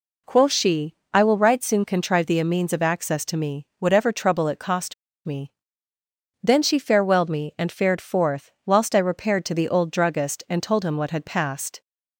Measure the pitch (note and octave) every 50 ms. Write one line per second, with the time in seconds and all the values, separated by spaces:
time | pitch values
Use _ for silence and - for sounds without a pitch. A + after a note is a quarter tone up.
0 | _ _ _ _ _ - - B3 C4+ C#4+ - - - F#3+ E3 D#3 D3+ D#3+ _ _
1 | _ _ - G3 G#3+ A3 A3 G3 G#3+ A3 B3+ B3+ - - A3 G3+ G3+ - G3 F3+
2 | F3 - F#3+ F3 E3+ D#3 E3+ E3 D#3+ E3 F3 F3+ F3+ E3+ F3 D#3+ E3 D#3+ E3+ F3
3 | - - D#3+ D3+ - - - D#3+ D#3 D3 C#3+ C#3+ D3 _ _ _ F#3 F3 F#3+ G#3
4 | - A#3+ G#3+ - - G3 E3+ F3+ D#3 D3+ C#3+ _ - - F3+ F3+ - - - _
5 | _ _ _ _ _ D#3+ C#3+ C#3 C#3 - _ _ _ _ _ _ _ _ _ _
6 | _ _ _ _ _ _ _ _ - G3+ B3 D4 D4 - D#4 C#4 - - A3 G3+
7 | G3 F#3+ F#3+ F3+ E3+ E3 D#3+ D3 D3+ D3+ _ - E3+ E3+ - - G3 F#3 F#3 E3+
8 | - - - F#3 E3+ D3+ C#3 C#3+ _ _ _ _ _ G3 G3 G#3 A3+ - - G3+
9 | F3+ F3+ F3 - - G#3+ G3+ F#3+ E3+ - E3+ E3 E3 - - F3+ F3 D#3+ - F3+
10 | E3+ E3+ D#3+ D#3 C#3+ C#3+ - - - _ F3 F3 - - A3 G#3+ F3+ E3 D3+ D3+
11 | D3+ D3 E3+ D#3 - - - F#3+ D#3 C#3 C3+ C#3 - - - - _ _ _ _
12 | _ _ _